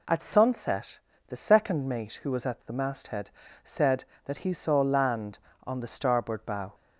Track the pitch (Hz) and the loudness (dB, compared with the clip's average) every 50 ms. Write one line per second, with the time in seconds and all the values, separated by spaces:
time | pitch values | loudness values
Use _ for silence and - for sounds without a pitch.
0 | _ - 170 165 - - - 208 220 254 240 - - 139 - 98 - - - - | _ -2 -2 0 2 4 6 6 6 6 4 0 -2 -2 -2 -2 -4 -8 -12 -14
1 | _ _ _ _ _ _ 127 - - - 208 214 214 - 180 147 135 135 127 117 | _ _ _ _ _ _ -8 -6 4 6 6 6 6 2 -4 -2 -2 -2 -4 -4
2 | 110 104 - - - 143 127 123 - 135 117 _ _ - 120 131 135 135 135 - | -6 -8 -12 -8 -4 -4 -2 -2 -2 -4 -6 _ _ -8 -6 -4 -4 -4 -4 -6
3 | - - 120 104 104 - _ - - - - - _ - - - 151 135 131 127 | -6 -6 -6 -8 -8 -10 _ -20 -20 -20 -20 -18 _ -8 0 2 4 2 2 0
4 | - _ - _ _ - 143 - - 185 175 - - 160 151 139 139 139 139 139 | -4 _ -20 _ _ -8 -8 -4 -4 -4 -2 -2 0 2 2 4 4 4 2 2
5 | 135 131 120 113 107 104 101 - _ - _ _ - - 131 127 117 - - - | 2 2 0 -2 -6 -8 -10 -14 _ -20 _ _ -10 -8 -6 -6 -2 -2 -2 0
6 | - 131 123 120 110 - 110 104 _ - 104 101 98 95 - _ _ _ _ | 2 2 2 2 0 -2 -6 -6 _ -6 -6 -6 -6 -8 -12 _ _ _ _